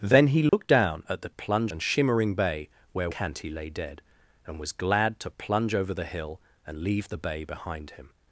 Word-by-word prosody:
Then 135 +8 +8
he 160 +4 +5
looked 195 +7 +3
down 100 - +5
at - - -4
the - - -8
plunge 105 0 -1
and 80 -6 -7
shimmering 115 -7 +3
bay 80 -7 -1 0.2
where 90 -2 -2
Canty 80 -1 -6
lay 80 0 -8
dead, 80 - -8 0.5
and 80 - -10
was 75 -1 -6
glad 105 +5 +1
to - - -8
plunge 110 +1 -1
over 95 -1 0
the 90 -2 -5
hill 80 -2 -8 0.2
and 75 0 -11
leave 100 +3 -1
the - - -7
bay 80 -4 -5
behind 75 -1 -9
him. - - -19
95 Hz, 200 wpm, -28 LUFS, 80-110 Hz, 0.5 s, Then